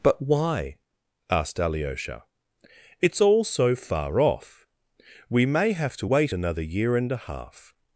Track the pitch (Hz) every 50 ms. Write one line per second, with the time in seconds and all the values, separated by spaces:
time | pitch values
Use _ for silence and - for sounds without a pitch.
0 | - 151 - - 135 139 147 143 156 170 160 104 73 67 69 _ _ _ _ _
1 | _ _ _ _ _ - 92 82 78 - - - 85 82 78 78 73 69 65 -
2 | - - 60 58 _ _ _ _ _ _ _ _ _ - - - - - - _
3 | - 175 - - 208 202 208 226 220 - - - 127 123 127 123 - - 92 78
4 | 73 71 78 113 147 139 69 - - - - _ _ _ _ _ _ _ _ _
5 | _ - - - _ _ 117 123 123 135 143 160 196 226 208 165 156 131 - -
6 | 107 95 131 147 156 139 101 90 87 87 82 82 80 80 85 101 110 120 123 120
7 | 123 123 131 117 - - 76 65 60 - _ - - - _ _ _ _ _